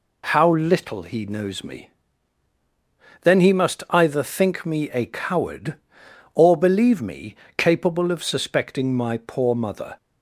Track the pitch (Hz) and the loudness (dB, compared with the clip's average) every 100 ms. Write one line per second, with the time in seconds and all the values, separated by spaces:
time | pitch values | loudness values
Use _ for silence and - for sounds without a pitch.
0 | _ _ - 151 170 160 160 175 - 104 | _ _ -2 2 4 2 2 -2 -2 -12
1 | 85 117 101 104 101 95 - 64 - _ | -8 -8 -6 -6 -6 -8 -12 -16 -18 _
2 | _ _ _ _ _ _ _ _ _ _ | _ _ _ _ _ _ _ _ _ _
3 | _ _ 170 190 185 190 180 - - 175 | _ _ 4 6 6 4 0 -2 0 2
4 | 165 143 131 - 190 180 165 156 147 127 | 4 0 -6 0 -2 -2 -6 -4 -4 -4
5 | 113 - - 180 90 76 113 - _ _ | -6 -8 -4 -4 -4 -8 -12 -12 _ _
6 | - - _ - 170 165 185 190 240 202 | -20 -20 _ 4 6 6 2 4 2 2
7 | 101 69 104 - - - 175 170 180 165 | -4 -10 -14 -18 -12 -2 0 2 -2 -2
8 | 175 165 - 135 - 139 - - 131 127 | -4 -4 -4 -6 -2 -4 -4 -4 -2 -2
9 | 117 117 - - 123 120 107 92 - - | -2 -6 -6 -2 -2 -2 -4 -8 -12 -14
10 | _ _ | _ _